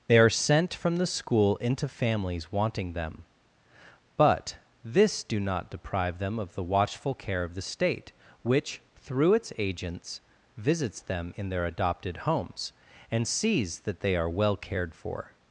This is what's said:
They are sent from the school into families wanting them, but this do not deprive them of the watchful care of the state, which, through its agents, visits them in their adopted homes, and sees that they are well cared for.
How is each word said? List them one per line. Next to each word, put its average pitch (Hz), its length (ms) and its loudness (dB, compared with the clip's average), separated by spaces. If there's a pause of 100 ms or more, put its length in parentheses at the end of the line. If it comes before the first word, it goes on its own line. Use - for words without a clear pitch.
They 117 100 8
are 113 120 10
sent 151 440 2
from 170 240 -2
the 180 100 0
school 104 500 2
into 131 300 -2
families 98 640 -2
wanting 101 420 -2
them, 82 300 -8 (920)
but 131 400 4 (260)
this 160 400 2
do 110 160 -2
not 95 320 -2
deprive 90 480 -4
them 98 200 -2
of 95 160 -8
the 95 80 -4
watchful 98 500 0
care 92 320 -4
of 82 100 -8
the 95 80 -6
state, - 500 -4 (300)
which, 127 400 0 (160)
through 147 360 2
its 226 240 -2
agents, 92 640 -4 (340)
visits 135 460 -2
them 85 340 -6
in 98 140 -6
their 90 160 0
adopted 87 520 -2
homes, - 560 -4 (380)
and 113 160 0
sees 151 540 -2
that 101 200 -6
they 95 140 2
are 85 140 0
well 101 260 2
cared 90 380 -6
for. - 400 -10 (180)